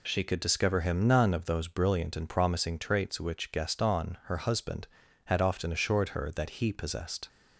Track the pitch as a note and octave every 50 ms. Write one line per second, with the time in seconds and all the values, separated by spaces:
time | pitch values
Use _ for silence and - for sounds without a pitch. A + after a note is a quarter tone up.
0 | _ - - G#2 F#2+ - F#2 E2+ - F2 - - G#2 F#2+ F#2+ F2+ D#2+ F2+ E2+ F2+
1 | G#2 A#2+ B2+ B2+ A#2+ G2+ F2+ D#2+ E2 - E2+ E2 D#2+ E2 - F2 F2+ G2 G2 F2
2 | D#2+ E2 - - E2 - - F#2+ F2+ F2+ F2 - - E2+ E2+ D#2+ - - G#2 G2+
3 | F#2+ - - - D#2+ E2+ D#2+ - - - - E2 D#2+ - - - A2+ A2 G2 E2
4 | E2 E2 E2+ - - - F2+ E2+ - A#2 A#2 - - E2 D#2+ D#2+ - - - -
5 | - _ _ _ _ - F#2 F2+ F#2 F#2 F2+ - - E2+ E2 - - - G#2+ G#2
6 | G2 - - D2+ D2 D2+ D#2 - D#2 - - - A2+ A2 - - - D#2 - -
7 | E2+ - - - - - _ _ _ _ _